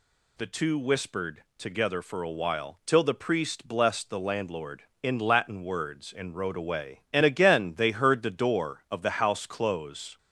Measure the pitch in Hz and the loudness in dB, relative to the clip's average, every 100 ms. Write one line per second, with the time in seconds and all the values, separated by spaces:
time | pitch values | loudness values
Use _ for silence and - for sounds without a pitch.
0 | _ _ _ - 110 - 160 151 127 135 | _ _ _ -12 -10 -2 -2 0 2 0
1 | - 101 85 76 _ _ 110 92 107 90 | 0 -6 -6 -8 _ _ -8 -2 0 -2
2 | - 95 85 80 85 78 71 - - 165 | -6 -6 -6 -2 -2 -2 -6 -12 4 4
3 | 143 131 - 165 156 - - 117 117 - | 6 -2 -2 -2 -2 -8 -6 2 2 2
4 | - 101 95 101 92 82 76 71 _ _ | -8 -4 -2 -2 -4 -6 -8 -12 _ _
5 | 131 123 107 117 - 101 90 90 73 71 | -4 -2 4 4 2 -8 -4 -4 -4 -10
6 | - - 92 85 95 87 85 82 69 71 | -16 -12 -10 -6 -4 -4 -4 -4 -6 -16
7 | _ 143 151 131 190 143 92 82 113 107 | _ 4 4 6 6 6 2 0 -2 2
8 | 135 127 110 90 123 107 76 69 _ 95 | 2 2 -2 0 0 0 -2 -8 _ -4
9 | 101 - 110 101 - - 110 90 73 - | -4 0 0 0 -6 -2 -2 -2 -6 -14
10 | - - _ | -16 -18 _